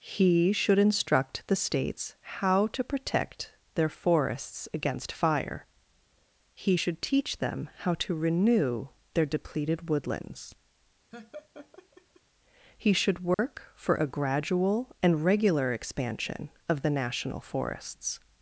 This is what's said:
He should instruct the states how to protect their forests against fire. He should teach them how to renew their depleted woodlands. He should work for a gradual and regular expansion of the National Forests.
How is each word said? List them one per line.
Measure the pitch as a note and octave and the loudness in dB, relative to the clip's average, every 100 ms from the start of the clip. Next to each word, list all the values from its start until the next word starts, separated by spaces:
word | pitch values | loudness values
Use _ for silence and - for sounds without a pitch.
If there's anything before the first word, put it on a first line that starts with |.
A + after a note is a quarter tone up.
He | - - F#3 E3+ F3 | -12 2 4 6 4
should | G#3 - G3 | 2 2 4
instruct | G3+ G#3 - C3+ C#3 - | 4 2 2 2 2 -10
the | - | -2
states | F#3+ - C#3 C#3 - - - | -2 0 0 -2 -4 -10 -12
how | - - F#3+ F#3+ A3 | -14 -4 0 2 2
to | - | -2
protect | B3 C#4 - A#2+ - - - _ _ | -4 -4 0 -2 -2 -8 -16 _ _
their | - D#3 | -2 -2
forests | - F3 E3 C3+ - - - - | 0 2 4 2 -4 -10 -14 -8
against | D#3 C#3+ C3 - | -4 -2 -4 -8
fire. | - D#3+ D3 - - - _ _ _ _ _ _ _ _ | -2 0 0 -2 -8 -12 _ _ _ _ _ _ _ _
He | - - | -4 0
should | F3+ - E3 | 2 0 -4
teach | - C4+ - - | 0 0 0 -4
them | B2 - C#3+ - | -4 -4 -8 -6
how | F#3 | -4
to | E3 - | -2 -2
renew | D#3+ E3 E3+ G#3+ A#3 C3+ A#2+ C3 _ _ | 0 2 4 4 4 2 0 -6 _ _
their | - D3+ | 0 0
depleted | D3+ - D#3 D3 D#3+ D#3+ | 0 -4 -4 -2 -2 0
woodlands. | D3+ C3+ G2+ - - - - _ _ _ _ _ A#3 G#3+ D4+ _ D4 C#4+ - _ F#4 _ _ _ _ _ _ - _ | -2 -2 -6 -8 -14 -18 -20 _ _ _ _ _ -20 -16 -18 _ -20 -20 -20 _ -20 _ _ _ _ _ _ -20 _
He | G#3+ | 2
should | F#3+ - F3+ F3 | 2 2 0 0
work | F3+ B3 - - | 0 0 -6 -20
for | - - - | -8 -2 0
a | D3 | 0
gradual | C#3+ C#3 C#3 D3 F3+ F#3+ G#3+ C4 - | 0 0 0 0 0 2 0 -4 2
and | F3 D#3 | 4 4
regular | D#3+ G#3 G#3+ D#3 C3 | 4 4 4 4 2
expansion | A#2 - - B2 A2 - - D3 _ - | -2 -6 -4 -4 -4 -6 -8 -10 _ -4
of | D3 | 0
the | D3 | 0
National | C#3+ A#2+ - C3+ - | 0 -2 -4 -6 -8
Forests. | - C3+ B2 - - - - - _ _ | -6 -4 -4 -6 -12 -10 -10 -10 _ _